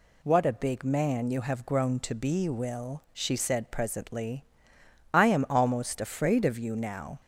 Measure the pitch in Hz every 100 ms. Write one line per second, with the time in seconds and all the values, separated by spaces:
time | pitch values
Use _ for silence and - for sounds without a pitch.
0 | _ _ 143 170 165 113 139 123 131 143
1 | 151 123 123 131 120 127 123 135 131 127
2 | - 117 131 180 180 117 123 120 123 147
3 | _ - - 127 - 123 113 - 113 -
4 | - 117 113 135 _ _ _ - - -
5 | - 165 220 180 135 135 123 123 120 -
6 | - - 156 240 170 117 117 110 113 98
7 | - 156